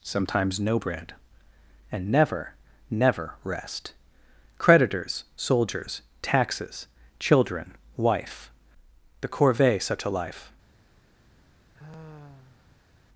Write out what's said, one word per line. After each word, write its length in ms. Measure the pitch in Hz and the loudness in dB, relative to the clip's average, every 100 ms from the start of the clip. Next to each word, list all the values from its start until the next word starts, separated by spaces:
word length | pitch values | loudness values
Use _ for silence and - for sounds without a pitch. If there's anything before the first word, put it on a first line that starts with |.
Sometimes 560 | - 101 98 104 95 98 | -4 -4 0 0 -2 -2
no 200 | 104 113 | -2 -2
bread, 360 | 92 82 85 - _ - _ _ _ - - | -2 -8 -12 -20 _ -20 _ _ _ -20 -10
and 180 | 101 95 | -6 0
never, 460 | 135 151 85 - - _ _ - | 2 2 0 -8 -16 _ _ -6
never 460 | 110 127 - 80 - | 2 2 2 -10 -10
rest. 500 | 98 85 - - - - _ _ _ - _ _ | -8 -8 -8 -12 -14 -18 _ _ _ -20 _ _
Creditors, 680 | - 165 120 95 85 - - | 6 6 6 0 -8 -12 -14
soldiers, 680 | - - 123 113 95 - - _ _ | -12 0 2 2 -4 -10 -16 _ _
taxes, 640 | - 135 127 - - - - _ - _ | 0 0 0 -4 -10 -14 -20 _ -20 _
children, 560 | - 139 120 85 - - - | 4 4 4 -4 -10 -18 -18
wife, 560 | - 113 98 - - - _ _ - _ _ _ _ | -2 0 0 -4 -18 -20 _ _ -20 _ _ _ _
The 60 | 104 | -12
corvée. 540 | - 139 120 131 101 | 2 2 6 4 2
Such 240 | - 101 | -2 -4
a 40 | 104 | -4
life! 440 | 95 82 - - _ _ _ _ _ _ _ _ _ _ _ _ _ 151 160 156 151 147 135 131 127 _ _ _ _ _ | -4 -6 -10 -20 _ _ _ _ _ _ _ _ _ _ _ _ _ -20 -18 -18 -18 -20 -20 -20 _ _ _ _ _ _